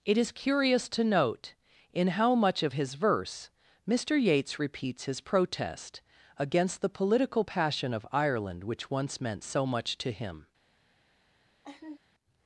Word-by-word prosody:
It 205 +2 +3
is 235 -2 +2
curious 265 -2 +2
to 230 - 0
note 210 -6 +1 0.4
in 180 +2 +2
how 220 +7 +4
much 195 -8 +3
of 150 -4 0
his 140 -2 -3
verse 205 +8 0 0.3
Mister 245 +8 +1
Yeats 165 - +3
repeats 135 -3 -5
his 135 -2 -5
protest 185 +2 -2 0.4
against 175 +6 0
the 195 - +1
political 225 +4 +2
passion 150 - -1
of 110 +2 -6
Ireland 110 -11 0
which 115 +5 -7
once 135 0 -3
meant 110 -5 -5
so 140 -2 -1
much 120 -3 -2
to 130 - -3
him. 95 -9 -10
155 Hz, 140 wpm, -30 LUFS, 130-215 Hz, 0.4 s, how